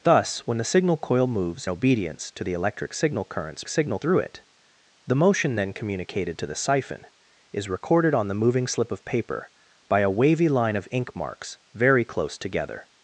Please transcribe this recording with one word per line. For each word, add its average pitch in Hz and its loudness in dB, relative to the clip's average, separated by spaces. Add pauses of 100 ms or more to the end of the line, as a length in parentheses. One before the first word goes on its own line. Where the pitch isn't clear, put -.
Thus 147 4
when 117 0
the 117 -2
signal 180 4
coil 127 2
moves 95 -2
obedience 92 0
to - -10
the 90 -2
electric 87 -4
signal 135 -2
currents 78 -8
signal 147 -2
through 156 2
it, - -10 (640)
the 123 0
motion 156 2
then 98 -2
communicated 92 -4
to - -6
the 73 -8
siphon, - -2 (460)
is 101 -6
recorded 160 2
on 107 0
the 98 -4
moving 120 2
slip 120 -2
of - -8
paper - -6 (380)
by 101 4
a 98 4
wavy 151 4
line 117 2
of 95 -4
ink 123 -4
marks - -10 (160)
very 123 4
close - -4
together. 80 -6 (140)